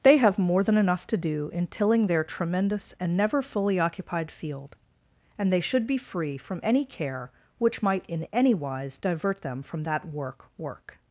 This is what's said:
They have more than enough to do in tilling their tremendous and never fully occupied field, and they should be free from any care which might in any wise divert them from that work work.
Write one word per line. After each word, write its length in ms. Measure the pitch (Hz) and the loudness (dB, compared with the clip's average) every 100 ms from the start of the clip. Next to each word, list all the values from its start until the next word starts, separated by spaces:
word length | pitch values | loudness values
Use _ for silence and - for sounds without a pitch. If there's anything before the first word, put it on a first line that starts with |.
They 140 | 262 294 | 8 8
have 220 | 233 190 | 6 4
more 240 | 180 180 | 2 2
than 140 | 196 214 | 4 4
enough 280 | 196 180 - | 2 0 -2
to 100 | 208 | -2
do 340 | 160 151 147 | -2 -4 -4
in 140 | 175 175 | -4 -4
tilling 400 | - 208 226 202 | 0 2 4 4
their 160 | 165 | 2
tremendous 720 | 156 - 170 180 196 208 - - | 0 -4 -2 0 0 -2 -8 -6
and 160 | 180 | -2
never 280 | 180 214 285 | 2 2 0
fully 360 | 262 208 202 185 | -2 -2 0 2
occupied 520 | 170 - - 170 160 | 0 -2 -6 -6 -6
field, 440 | - 151 139 139 - _ _ _ _ _ - | -8 -8 -8 -12 -20 _ _ _ _ _ -2
and 160 | 190 | 2
they 80 | 180 | 2
should 240 | - 254 | 2 0
be 120 | 226 269 | 0 -4
free 400 | - 175 156 139 | -4 -4 -4 -6
from 220 | - 185 | -8 -4
any 220 | - 254 | 0 0
care 460 | 277 - 143 131 123 _ _ _ | 0 -6 -6 -6 -12 _ _ _
which 240 | 233 - | 0 2
might 200 | 202 190 - | 0 0 -2
in 180 | 160 160 | -6 -2
any 220 | 240 262 | 2 4
wise 420 | 196 139 131 139 - | 2 -2 -6 -6 -4
divert 460 | 185 165 196 190 | -4 -2 -2 -2
them 200 | 143 127 | -6 -8
from 220 | - 160 | -8 -6
that 220 | 156 156 | -4 -4
work 400 | 165 147 135 - - - | -4 -8 -8 -10 -20 -10
work. 400 | 156 - - - _ | -10 -10 -18 -20 _